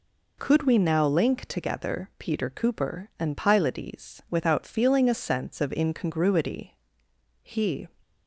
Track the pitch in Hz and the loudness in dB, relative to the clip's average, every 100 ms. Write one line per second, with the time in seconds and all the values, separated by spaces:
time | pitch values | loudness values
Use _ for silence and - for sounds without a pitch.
0 | _ _ _ _ - 294 269 233 175 156 | _ _ _ _ 2 4 6 4 4 4
1 | 147 147 240 254 - - - - - - | 4 4 2 0 -4 -6 -4 -4 -4 -6
2 | 190 _ - 156 135 - 233 - 139 - | -8 _ -6 -4 -4 -2 -2 -2 -4 -6
3 | 202 - 156 143 202 208 151 - - - | -14 -6 -4 -2 2 2 2 -2 -12 -12
4 | - - _ 170 165 156 - - 247 269 | -18 -20 _ -2 2 0 0 0 2 4
5 | 254 233 - 127 135 - 139 - 160 160 | 2 0 -2 -4 -4 -4 -4 0 -2 -2
6 | 165 160 190 185 143 - - _ _ _ | -6 0 0 0 -2 -8 -12 _ _ _
7 | _ _ _ _ - 220 208 139 160 _ | _ _ _ _ -8 -2 -2 -2 -10 _
8 | _ _ | _ _